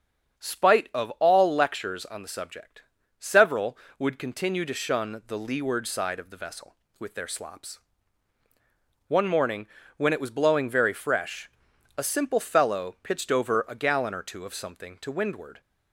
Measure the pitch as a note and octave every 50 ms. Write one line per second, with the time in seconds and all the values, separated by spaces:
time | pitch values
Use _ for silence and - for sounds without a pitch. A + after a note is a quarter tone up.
0 | _ _ _ _ _ _ _ _ - - - _ - F#3 G#3+ A3+ - - - B2
1 | A#2 A2 - _ D#3 E3+ F#3 F#3+ F#3+ F3 D3+ D3 D3 C3+ - - - G2 F#2 F2+
2 | - - A2 G#2 G2 F#2 - G2 F2+ E2 - - - _ _ - _ _ _ _
3 | _ _ _ _ - - - G3 G#3+ E3 C#3+ G#2+ G2 A#2 - - - - - _
4 | C3+ C3+ C3 - - B2 - - F#3 F#3+ F#3 F3+ F3 D3 B2 - - - C3+ A#2
5 | A2 G#2+ G#2+ A2+ _ - A2 G#2+ A2 A2+ B2+ D3 C#3 C3 B2 A#2+ A#2 - - A2
6 | F#2+ F#2 F2+ F2+ F2+ F2+ F#2+ F2+ F2 E2 - - - - _ _ _ _ _ _
7 | A2 G2+ _ G2+ F2 - - - F#2 D#2 F2+ F#2 - - - _ _ _ _ _
8 | _ _ _ _ _ _ _ _ _ _ _ _ _ _ _ _ _ _ _ _
9 | _ _ C#3+ F3+ G3+ F#3+ F3 D#3+ C#3 A#2+ A2 G#2 G#2+ _ - - - - _ _
10 | C#3+ D3+ D3+ C3+ C#3 A#2+ A2+ C#3 D3 D#3 D#3 D3 C3+ A#2+ A#2+ B2+ A#2+ G#2+ F#2+ -
11 | - D3+ C3 F#2+ E2+ - - - - - _ _ _ _ _ _ _ _ _ -
12 | C#3+ - - C#4+ C#4+ C4 C4+ A3+ - - - E3 C#3+ A#2 G#2 F#2+ F2+ F2+ - _
13 | _ - F#3+ E3+ - - C3+ B2+ A#2+ A#2+ A2+ A2 - - B2 A2 - C#3+ D3 C#3
14 | B2+ A2 G2 F2+ - - - F#2+ F2+ G2+ - - - F2+ F2 _ F#2 F2+ F#2 _
15 | - C#3 C#3 E3+ G#3+ G#3+ C#3+ G2 E2 C#2+ C#2+ - _ _ _ _ _ _